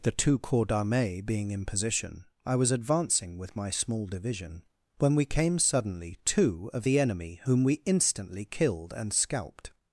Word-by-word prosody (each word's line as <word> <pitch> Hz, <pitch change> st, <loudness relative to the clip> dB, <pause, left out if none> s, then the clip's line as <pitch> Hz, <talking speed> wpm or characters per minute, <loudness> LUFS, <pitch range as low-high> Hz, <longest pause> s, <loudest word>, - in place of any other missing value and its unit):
The -, -, +2 dB
two 145 Hz, -3 st, +2 dB
corps 115 Hz, 0 st, 0 dB
d'armee 105 Hz, -3 st, 0 dB
being 105 Hz, 0 st, -4 dB
in 100 Hz, -1 st, -5 dB
position, 100 Hz, -1 st, -2 dB, 0.2 s
I 130 Hz, -, -1 dB
was 130 Hz, 0 st, +4 dB
advancing 125 Hz, -, +1 dB
with 95 Hz, 0 st, -12 dB
my 100 Hz, -2 st, -6 dB
small 110 Hz, +2 st, -2 dB
division, 90 Hz, -4 st, -8 dB, 0.3 s
when 140 Hz, 0 st, +4 dB
we 145 Hz, -1 st, +3 dB
came 165 Hz, +5 st, 0 dB
suddenly 95 Hz, -, +1 dB
two 90 Hz, +8 st, +2 dB
of 125 Hz, -3 st, -6 dB
the 135 Hz, +2 st, +3 dB
enemy, 85 Hz, -9 st, -3 dB
whom 130 Hz, 0 st, +3 dB
we 145 Hz, +3 st, +1 dB
instantly 105 Hz, -, +1 dB
killed 90 Hz, -, -2 dB
and 105 Hz, -2 st, -7 dB
scalped. 100 Hz, -, -1 dB
110 Hz, 170 wpm, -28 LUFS, 95-130 Hz, 0.3 s, was